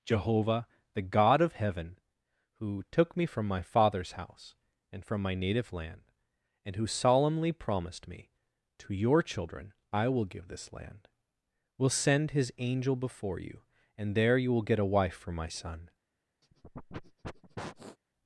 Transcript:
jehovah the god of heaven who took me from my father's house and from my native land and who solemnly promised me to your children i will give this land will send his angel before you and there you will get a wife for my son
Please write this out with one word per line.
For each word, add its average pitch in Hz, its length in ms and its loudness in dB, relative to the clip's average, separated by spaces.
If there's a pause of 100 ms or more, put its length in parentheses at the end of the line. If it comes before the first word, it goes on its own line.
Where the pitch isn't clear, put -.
jehovah 110 640 2 (260)
the - 100 -4
god 107 380 6
of 170 120 2
heaven 87 460 -4 (540)
who 101 380 -8
took - 260 2
me 175 80 0
from 110 220 -4
my 95 140 -2
father's 101 520 2
house - 420 -14 (360)
and 98 140 -12
from 104 160 -4
my 95 140 0
native 98 380 -2
land 87 300 -10 (600)
and 98 100 -8
who 110 120 -2
solemnly 151 640 2
promised 95 560 -4
me - 220 -16 (480)
to - 160 -10
your 120 300 2
children 95 500 -8 (200)
i 107 160 0
will 123 160 0
give 90 240 -12
this - 220 -14
land - 380 -16 (680)
will 131 120 2
send 143 420 2
his 131 280 0
angel 127 360 0
before 104 460 -6
you - 220 -14 (340)
and 104 180 -4
there 113 220 6
you 127 160 0
will 117 100 2
get 104 160 2
a 101 60 2
wife 95 300 4
for - 180 -10
my 82 160 -6
son 85 420 -12 (2250)